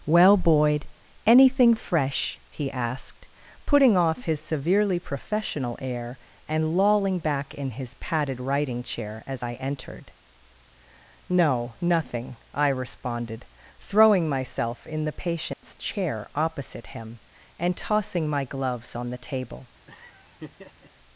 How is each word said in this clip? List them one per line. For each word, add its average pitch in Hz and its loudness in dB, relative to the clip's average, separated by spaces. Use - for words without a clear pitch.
"Well, 175 6
Boyd, 151 4
anything 247 8
fresh?" - -2
he - -4
asked, - -6
putting 269 6
off 170 2
his 156 -2
severely 180 0
professional 143 -4
air 120 -6
and 160 0
lolling 196 2
back 143 -2
in 139 -4
his 123 -8
padded 139 -2
writing 131 -2
chair 110 -8
as 135 -6
I 120 -6
entered. 131 -8
"No, 135 2
nothing," 147 -2
I 143 2
responded, 120 -4
throwing 202 4
myself 131 -4
in 156 -4
the 151 -2
patient's - -6
chair 131 -4
opposite 151 -4
him 113 -10
and 180 0
tossing 202 0
my 143 0
gloves 127 -4
on 123 -4
the 123 -6
table. 127 -8